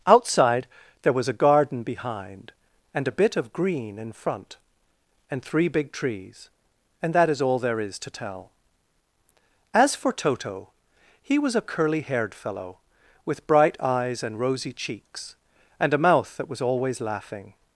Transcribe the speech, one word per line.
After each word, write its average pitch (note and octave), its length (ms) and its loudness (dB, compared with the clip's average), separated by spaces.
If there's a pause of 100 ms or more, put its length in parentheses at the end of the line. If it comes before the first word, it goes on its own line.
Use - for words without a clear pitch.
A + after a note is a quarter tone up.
Outside C3 580 6 (380)
there D3 100 4
was B2 140 0
a C3 120 -4
garden C#3+ 440 4
behind G2+ 680 -10 (420)
and C#3 140 -4
a B2+ 100 -6
bit G#3 200 2
of C3 160 -6
green C#3 440 -4
in A2+ 140 -12
front, - 460 -8 (720)
and C3 120 -6
three E3 280 0
big D3 240 -2
trees; G2+ 560 -8 (520)
and E3 120 -4
that E3+ 160 6
is C#3+ 120 0
all C3 160 2
there A#2 220 -2
is G#2 180 -6
to - 120 -14
tell. F#2+ 420 -12 (1200)
As C4+ 220 4
for - 160 -2
Toto, G#2+ 600 -4 (520)
he C#4+ 160 0
was C#4 160 -2
a A3 60 2
curly D#3 400 -2
haired A#2 340 -4
fellow, F#2+ 440 -10 (460)
with - 220 -6
bright D3+ 320 4
eyes B2 440 -2
and A2 180 -8
rosy C3 320 -4
cheeks, - 600 -12 (440)
and D3 140 2
a D3 40 2
mouth D#3 380 4
that - 140 -8
was B2 100 -10
always B2+ 400 -2
laughing. G2+ 540 -8 (220)